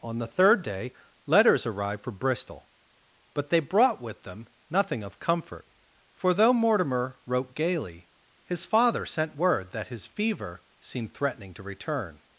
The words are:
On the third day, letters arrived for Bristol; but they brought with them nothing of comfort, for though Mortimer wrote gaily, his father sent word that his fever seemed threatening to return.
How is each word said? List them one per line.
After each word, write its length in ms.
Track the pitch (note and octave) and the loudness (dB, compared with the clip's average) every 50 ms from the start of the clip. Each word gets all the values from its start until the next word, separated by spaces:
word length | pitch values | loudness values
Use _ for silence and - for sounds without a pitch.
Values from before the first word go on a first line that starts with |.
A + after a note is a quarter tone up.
On 160 | - A#2 A2+ | -6 -4 -4
the 100 | A#2 A#2 | -4 -4
third 340 | - - - F#3 G3 A#3 G3+ D3+ | -4 2 4 6 6 6 4 0
day, 300 | A2+ G2 F#2+ G#2+ B2+ - - - _ _ _ _ | -6 -4 -4 -6 -8 -10 -14 -20 _ _ _ _
letters 400 | - D3+ G3 A3 A#3+ F3 B2+ - | 2 4 4 6 6 4 2 0
arrived 380 | A#2+ G2+ G2 G2+ G2+ G#2 G#2 - | -2 -2 -2 -2 -2 -2 -4 -6
for 80 | C3+ | -10
Bristol; 580 | G#2 F#2 C3 C3+ B2+ - - - F#2 E2 _ _ _ _ _ _ _ _ _ _ _ _ _ _ _ | -8 -2 0 0 0 0 -4 -10 -12 -16 _ _ _ _ _ _ _ _ _ _ _ _ _ _ _
but 160 | D3+ C#3+ - | -6 -2 2
they 100 | E3+ E3 | 0 0
brought 420 | C#3+ - F3+ G3+ B3 B3+ A3+ - | 0 2 4 4 4 4 2 -2
with 220 | B2 A2+ G#2+ _ - | -8 -8 -8 _ -10
them 240 | G2 F#2 G#2 A#2 _ _ _ _ _ | -12 -12 -12 -14 _ _ _ _ _
nothing 340 | D#3 F#3+ G3 F#3+ D3 A2+ G#2 | 0 0 0 2 -2 -4 -4
of 160 | G2+ - _ | -8 -10 _
comfort, 480 | - - E3+ E3+ - - - D#2+ - _ _ _ _ _ _ _ _ _ | 0 0 0 0 -2 -10 -14 -14 -14 _ _ _ _ _ _ _ _ _
for 220 | _ _ - F3+ F3 | _ _ 0 0 4
though 200 | F3+ G#3+ A#3+ B3+ | 4 4 4 4
Mortimer 680 | A#3 A3+ A3+ A3 G3 F3 C#3 B2+ B2 B2 C3 - _ _ | 4 4 4 4 2 2 2 0 0 -2 -4 -8 _ _
wrote 280 | B2 B2 B2+ C3 C3 - | 0 0 0 0 -2 -4
gaily, 540 | - D#3 F3 F#3 D#3+ A2 F2+ E2+ E2+ - _ _ _ _ _ _ _ | -2 -2 0 0 -2 -4 -6 -10 -14 -18 _ _ _ _ _ _ _
his 240 | _ _ F3+ F3 - | _ _ -6 -6 -4
father 400 | - - A3 B3 A#3+ F3 A2+ F#2 | 0 2 4 4 4 2 0 -4
sent 300 | - - D#3+ D#3 D3+ - | -4 -2 -2 -4 -4 -2
word 360 | C#3 E3+ F#3 D3 G2+ F2+ F2+ | 0 0 2 2 0 -2 -6
that 160 | - A2+ G#2 | -8 -8 -6
his 180 | - B2 A2 - | -6 -8 -10 -10
fever 580 | - _ - G#3 A3+ G#3 B2+ G#2+ F2 F2 - _ _ _ _ | -12 _ -2 -2 -2 -2 -4 -6 -10 -10 -12 _ _ _ _
seemed 320 | - - - B2+ A2+ G#2+ | -14 -8 -6 -6 -6 -6
threatening 420 | - - C#3+ C#3 A#2+ - G2+ F#2+ F2 | -4 -2 -2 -2 -2 -4 -14 -14 -14
to 80 | - | -10
return. 600 | F#2+ G2 G2 - - - D3+ C3+ G2+ E2 D#2 D2+ _ _ _ | -10 -10 -10 -8 -6 -4 -4 -4 -4 -6 -10 -18 _ _ _